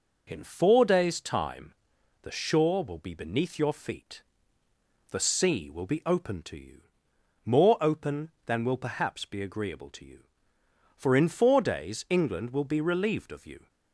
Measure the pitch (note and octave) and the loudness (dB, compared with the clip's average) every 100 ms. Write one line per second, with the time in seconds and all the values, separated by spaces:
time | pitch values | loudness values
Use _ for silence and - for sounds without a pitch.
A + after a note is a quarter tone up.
0 | _ _ - F#2+ - - F3+ A#3+ A3 F3+ | _ _ -14 -14 -14 2 6 6 6 4
1 | F3 - - A2+ D2+ B1+ - _ _ _ | 2 -2 -4 -2 -2 -8 -18 _ _ _
2 | _ _ - - - D#3+ D#3+ F#3+ C3 E2 | _ _ -12 -8 0 2 4 0 -4 -10
3 | F#2 E2 D#2+ A2 F3 - D3 - - - | -12 -12 -4 -2 -2 -2 -2 -2 -10 -10
4 | _ - _ _ _ _ _ _ _ _ | _ -20 _ _ _ _ _ _ _ _
5 | _ D#3+ - - F#3 B2 D2 D#2 F#2+ D3+ | _ -4 -2 0 0 0 -4 -10 -6 -4
6 | D#3+ F3+ - F2+ - D#2+ C2+ B1+ _ _ | -2 -2 -2 -10 -10 -16 -16 -20 _ _
7 | _ _ _ _ - B2+ F#3+ A#3 D#3 D#3 | _ _ _ _ 2 6 6 4 2 0
8 | C#3+ D3 D#3 _ - A#2 A#2 B2+ B2 - | -4 -6 -10 _ -4 -2 -2 -4 -6 -4
9 | D#3+ - - G2+ G2 G#2+ G2+ D2 C#2+ - | -4 -4 -10 -8 -8 -6 -6 -8 -14 -18
10 | C#2 C2 _ _ _ _ _ _ _ _ | -20 -20 _ _ _ _ _ _ _ _
11 | C#3 C3 E3 - A#3+ C4+ F3+ D#2 D#2 A2 | 4 4 4 4 4 4 2 -4 -8 -10
12 | - F3+ D#3 E2 A#2+ C3+ C#3 D#3 D#3+ F3+ | -2 0 0 -4 -4 -6 -2 -2 -2 -2
13 | G#3+ F#3 - D2+ - C2+ _ _ _ | -2 -4 -8 -16 -16 -20 _ _ _